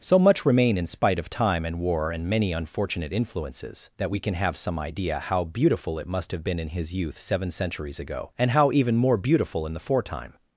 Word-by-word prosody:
So 185 - +7
much 195 -3 +6
remain 125 -6 +5
in 85 - -3
spite - - +3
of - - -8
time 85 - 0
and 85 0 -5
war, 85 -2 -1
and 85 0 -5
many 105 -2 +1
unfortunate 85 0 -4
influences, 100 - -4
that - - -3
we 100 0 -3
can 100 -3 -3
have 90 0 -1
some 85 -2 +2
idea 80 +2 -4
how 90 -2 -1
beautiful 85 - 0
it - - -7
must 90 -2 -2
have 85 -4 -6
been 90 -3 -2
in 80 - -6
his 85 +1 -6
youth 85 -6 -5
seven 95 -1 +1
centuries 80 -5 0
ago, - - -8
and 125 0 +2
how 145 0 +5
even 125 -5 +3
more 120 0 +4
beautiful 125 - 0
in 80 - -7
the 80 - -8
foretime. - - -3
90 Hz, 220 wpm, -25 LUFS, 80-115 Hz, -, So